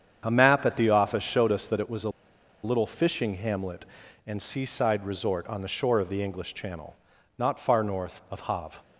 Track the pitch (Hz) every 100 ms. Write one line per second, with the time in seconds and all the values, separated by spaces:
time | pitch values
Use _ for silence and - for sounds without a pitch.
0 | _ _ 113 120 135 139 123 - 113 107
1 | 101 110 - 127 113 101 - 104 104 110
2 | 110 - _ _ _ _ 110 120 107 -
3 | 170 - 113 95 113 98 95 87 - -
4 | - - - 104 - 135 131 - 120 107
5 | 98 92 110 90 87 107 95 - 127 113
6 | 90 98 101 92 87 - 101 85 71 -
7 | _ _ _ - 123 - - 120 107 95
8 | 90 - _ 92 - 95 82 - _